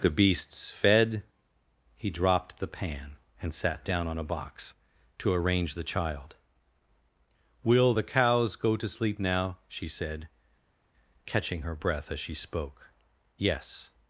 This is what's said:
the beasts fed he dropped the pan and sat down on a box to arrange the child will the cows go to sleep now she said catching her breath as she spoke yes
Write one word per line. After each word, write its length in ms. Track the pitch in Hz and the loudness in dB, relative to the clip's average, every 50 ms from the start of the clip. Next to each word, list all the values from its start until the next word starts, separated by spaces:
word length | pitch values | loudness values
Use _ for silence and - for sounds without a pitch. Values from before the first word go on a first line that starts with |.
the 80 | - 90 | 2 2
beasts 600 | 76 90 101 98 90 - - - - - - - | 4 4 4 4 4 0 -4 -8 -10 -10 -10 -10
fed 500 | - - - 101 104 113 113 113 110 107 - _ _ _ _ _ _ _ _ _ _ _ _ _ _ | -6 2 4 6 6 6 6 4 0 -6 -8 _ _ _ _ _ _ _ _ _ _ _ _ _ _
he 140 | _ - 101 | _ -6 -4
dropped 480 | 80 87 90 92 92 90 - - - | -2 2 4 4 4 2 0 -4 -10
the 100 | _ 95 | _ -8
pan 500 | - - - 98 82 73 69 71 71 73 _ _ _ _ _ | -8 -6 -8 -6 -6 -6 -8 -10 -14 -18 _ _ _ _ _
and 140 | - 85 - | -6 -6 -4
sat 320 | - - 87 78 - - | -2 -2 -2 -2 -2 -4
down 220 | - 92 87 85 | -2 -2 0 -2
on 100 | 82 80 | -2 -4
a 60 | 80 80 | -4 -4
box 500 | 73 85 78 71 71 _ - - - - _ _ _ _ _ _ _ _ - | -4 -4 -6 -6 -10 _ -14 -16 -16 -16 _ _ _ _ _ _ _ _ -2
to 120 | - 104 | 0 2
arrange 440 | 92 87 85 90 90 90 87 80 - | 2 2 2 2 2 2 0 -2 -4
the 80 | 85 80 | -6 -8
child 520 | - - - 85 80 76 71 69 - - _ _ _ _ _ _ _ _ _ _ _ _ _ _ _ _ _ _ _ _ _ _ _ _ _ - | -4 -2 -2 -2 -2 -4 -6 -10 -16 -20 _ _ _ _ _ _ _ _ _ _ _ _ _ _ _ _ _ _ _ _ _ _ _ _ _ 4
will 300 | 113 120 123 127 127 | 6 6 8 8 6
the 120 | 113 110 107 | 6 4 0
cows 520 | - - 135 127 120 120 120 120 110 - | 2 2 4 4 6 4 4 2 0 -2
go 220 | - - 113 110 | 0 0 0 0
to 100 | 104 - | 0 -2
sleep 320 | 101 - - 113 107 98 - | -6 -4 -2 -2 -2 0 0
now 380 | 98 92 92 92 92 92 90 _ _ | 0 0 2 2 0 -2 -6 _ _
she 220 | _ - - - 80 | _ -12 -10 -8 -8
said 400 | - - 87 78 78 78 80 - _ _ _ _ _ _ _ _ _ _ _ _ _ _ _ _ _ _ _ | -6 -6 -6 -6 -6 -8 -10 -14 _ _ _ _ _ _ _ _ _ _ _ _ _ _ _ _ _ _ _
catching 380 | - - 110 - - 90 80 | -4 -4 -2 -2 -2 -6 -6
her 120 | 71 82 82 | -6 -8 -8
breath 380 | 78 - 92 78 76 - - | -4 -2 -2 -2 -2 -4 -8
as 80 | 80 - | -8 -8
she 140 | - - 80 | -8 -8 -8
spoke 560 | - - - - 85 73 67 - _ - - _ _ _ _ _ _ _ _ _ | -10 -10 -6 -6 -6 -6 -6 -12 _ -20 -20 _ _ _ _ _ _ _ _ _
yes 540 | _ 95 98 80 67 - - - - - - _ _ _ | _ -2 0 0 -2 -6 -10 -10 -12 -12 -16 _ _ _